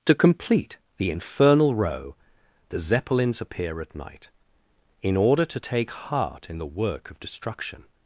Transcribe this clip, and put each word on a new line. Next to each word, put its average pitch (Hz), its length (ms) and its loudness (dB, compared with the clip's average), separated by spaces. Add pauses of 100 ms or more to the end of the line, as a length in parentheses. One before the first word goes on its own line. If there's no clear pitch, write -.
To 151 100 6
complete - 600 2 (200)
the 87 140 -2
infernal 143 640 4
row 69 400 -4 (540)
the - 100 -6
Zeppelins 123 600 0
appear 82 420 -6
at - 140 -12
night - 340 -14 (760)
in 95 120 2
order 127 300 4
to - 140 -8
take 120 320 -4
heart - 580 -6
in 82 80 -8
the 82 80 -6
work 85 460 -6
of - 80 -20
destruction. - 640 -10 (220)